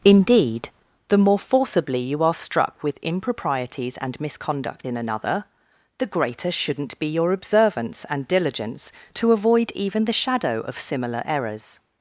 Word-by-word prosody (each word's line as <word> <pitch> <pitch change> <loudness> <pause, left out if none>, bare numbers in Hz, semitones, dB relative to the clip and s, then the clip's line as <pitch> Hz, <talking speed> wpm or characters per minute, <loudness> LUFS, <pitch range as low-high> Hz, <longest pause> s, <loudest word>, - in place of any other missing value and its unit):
Indeed, 195 - +6 0.4
the 205 - +6
more 200 0 +6
forcibly 195 - +1
you 140 +5 -2
are 165 +1 +5
struck 160 0 0
with 145 -2 -3
improprieties 140 - -3
and 130 -2 -6
misconduct 145 -3 -5
in 125 -2 -4
another, 115 - -3 0.5
the 260 - -2
greater 165 0 -2
shouldn't 145 -4 -2
be 155 - -2
your 165 +3 +1
observance 205 - +2
and 140 -3 -4
diligence 140 -11 -1 0.2
to 230 0 +4
avoid 230 +1 +3
even 200 +2 -1
the 235 - 0
shadow 230 - +1
of - - -8
similar 120 -4 -3
errors. 115 -8 -4
155 Hz, 145 wpm, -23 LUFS, 125-200 Hz, 0.5 s, Indeed